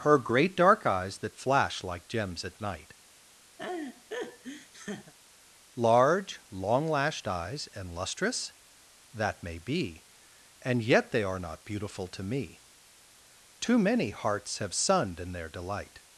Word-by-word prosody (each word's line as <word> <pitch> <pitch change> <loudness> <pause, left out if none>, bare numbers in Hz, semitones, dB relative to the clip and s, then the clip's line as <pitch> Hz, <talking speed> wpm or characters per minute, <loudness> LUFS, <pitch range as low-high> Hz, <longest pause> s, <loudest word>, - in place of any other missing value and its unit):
"Her 150 0 +8
great 140 +9 +3
dark 190 +5 +8
eyes 95 +1 -1
that 110 - -8
flash 135 -3 +2
like 90 -2 -8
gems 100 -8 -4
at - - -11
night? - - -8 2.8
Large, 130 - +5
long 115 +10 0
lashed 150 0 0
eyes 95 - -4
and 90 -4 -11
lustrous?" 95 +2 -2 0.6
that - - -3
may 85 0 -9
be, 125 - -4 0.6
And 125 -2 +1
yet 150 - +5
they - - +2
are 95 -1 -3
not 85 -2 -10
beautiful 105 -3 -7
to 95 +2 -11
me. 130 +4 -6 1.0
Too 245 +1 +4
many 220 +2 +3
hearts 105 0 -3
have 100 -5 -5
sunned 170 - +3
in 90 0 -9
their 85 -2 -8
delight. 90 +2 -9
105 Hz, 130 wpm, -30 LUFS, 95-145 Hz, 2.8 s, Her